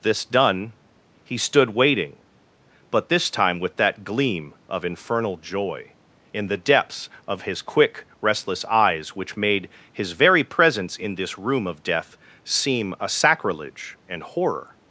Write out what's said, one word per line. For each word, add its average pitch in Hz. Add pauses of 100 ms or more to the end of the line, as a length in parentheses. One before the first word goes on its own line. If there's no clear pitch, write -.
This 107
done, 113 (500)
he 123
stood 120
waiting, 113 (760)
but 113
this 175
time 90
with 87
that 104
gleam 98 (120)
of 90
infernal 95
joy 90 (400)
in 104
the 101
depths - (200)
of 101
his 95
quick, - (120)
restless 104
eyes 98
which 92
made 101 (240)
his 92
very 160
presence 123
in 104
this 90
room 110
of 82
death 82 (260)
seem 117
a 101
sacrilege 87 (120)
and 85
horror. 117 (160)